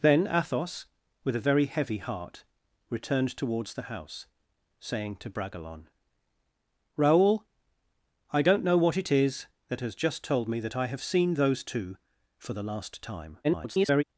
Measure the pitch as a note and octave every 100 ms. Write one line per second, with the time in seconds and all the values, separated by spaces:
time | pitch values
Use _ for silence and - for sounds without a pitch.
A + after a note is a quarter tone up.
0 | D#3 D3 G3+ E3+ - B2+ F3 - - _
1 | _ _ C#3 A#2 C3+ C#3+ C#3+ - - G#2
2 | - G2 F2 - _ _ _ _ _ A2+
3 | - C3+ C3 - B2+ A2+ A2 - A2+ -
4 | D2+ - - _ _ _ _ _ - A2+
5 | G#2 G2+ A2 G2+ G2 F2+ D#2+ D#2+ D#2+ _
6 | _ _ _ _ _ _ _ _ _ -
7 | D3 E3 G3 A3 _ _ _ _ _ _
8 | _ _ _ D3 D3 G3+ F3+ F3 E3+ F3+
9 | F#3+ C#3 C#3 - - _ _ B2+ A#2+ -
10 | D#3+ - - C3+ A2+ A2+ A2 B2+ B2 C3
11 | - F3+ F3 D3+ C#3 C3 - B2 F#2 F#2+
12 | _ _ _ _ - G2 G#2 G#2+ - -
13 | - F#2+ D#2 D#2 D3 E3+ - F#3+ F#3+ C#3+
14 | D3